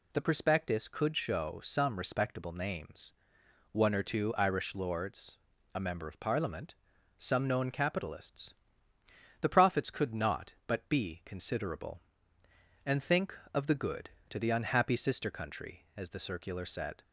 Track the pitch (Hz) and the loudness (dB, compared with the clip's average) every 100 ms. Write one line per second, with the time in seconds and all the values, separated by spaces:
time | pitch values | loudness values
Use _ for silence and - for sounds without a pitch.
0 | _ 147 - 156 - 156 - 110 - - | _ -2 2 2 4 4 2 0 0 -2
1 | 151 156 - 92 78 87 - - 143 98 | -2 -2 -2 0 -2 -6 -4 0 0 0
2 | 87 - 104 - 85 85 98 87 85 - | -2 0 -2 -2 -8 -4 -4 -4 -10 -16
3 | - _ _ _ _ _ _ 107 107 101 | -18 _ _ _ _ _ _ 4 4 4
4 | 98 110 104 113 98 92 - 98 92 85 | 0 0 0 2 2 2 -2 -4 -2 -2
5 | 98 - - - _ _ _ 98 92 87 | -4 -8 -12 -14 _ _ _ -4 -4 -4
6 | 78 - 107 127 147 - 160 - _ _ | -8 -4 0 0 0 -4 -12 -18 _ _
7 | _ _ - 131 135 127 127 - 143 185 | _ _ 0 2 2 0 0 0 -2 -2
8 | 82 73 - - - - _ _ _ _ | -6 -8 -10 -12 -16 -16 _ _ _ _
9 | _ - - - 156 - 185 151 - - | _ -20 -20 -4 4 8 8 6 -4 -2
10 | 139 110 107 80 - - - 117 _ 147 | -2 2 0 0 -6 -18 -2 -2 _ 0
11 | 92 80 - 95 - 117 98 78 78 80 | 0 -6 -10 -2 0 0 -2 -4 -8 -10
12 | _ _ _ _ _ _ _ _ - 139 | _ _ _ _ _ _ _ _ -2 -2
13 | - 180 190 - - 143 143 147 90 73 | 4 4 4 -8 -2 -2 2 0 0 -4
14 | - - _ 104 113 117 107 123 - 120 | -10 -18 _ -2 2 2 2 2 4 2
15 | - 127 104 - 87 - - 85 _ - | 2 0 -4 -6 -10 -10 -12 -14 _ -8
16 | 92 95 - 90 - 90 85 - 76 - | -8 -6 -6 -6 -4 -4 -4 -4 -4 -8
17 | _ | _